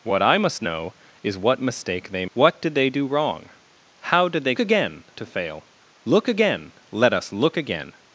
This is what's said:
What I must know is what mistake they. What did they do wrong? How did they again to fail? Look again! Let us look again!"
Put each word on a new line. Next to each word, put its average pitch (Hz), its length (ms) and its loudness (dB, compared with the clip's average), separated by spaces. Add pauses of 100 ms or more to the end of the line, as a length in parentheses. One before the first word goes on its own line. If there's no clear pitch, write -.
What 98 200 2
I 147 160 6
must 196 240 -2
know 82 320 -6 (260)
is 98 160 -4
what 117 240 2
mistake 107 480 -4
they. 92 220 -4
What 147 300 2
did 160 120 -4
they 135 160 2
do 139 180 -4
wrong? 135 420 -2 (480)
How 175 300 2
did 165 160 -2
they 131 140 2
again 190 460 0 (120)
to 110 100 -10
fail? 80 400 -6 (380)
Look 165 220 2
again! 190 460 0 (180)
Let 110 220 4
us 92 180 -4
look 113 260 0
again!" 87 360 -6 (220)